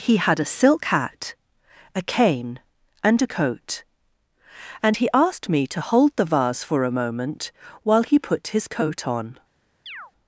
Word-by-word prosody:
He 235 -3 +3
had 165 -4 +2
a 155 - -1
silk 270 - +5
hat, 465 - -2 0.6
a 190 - -3
cane 130 - 0 0.4
and 225 +4 +4
a 265 - +2
coat 465 - -4 1.0
and 215 -1 +3
he 235 +1 0
asked 315 - +2
me 145 -5 +1
to - - -6
hold 280 +5 +3
the 215 - +1
vase 130 -7 0
for 145 -5 -1
a 125 0 -2
moment 125 +4 -5 0.3
while 220 +1 +3
he 290 +5 +4
put 275 - -5
his 215 0 0
coat 155 -2 -4
on. 120 0 -6
190 Hz, 160 wpm, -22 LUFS, -, 1.0 s, silk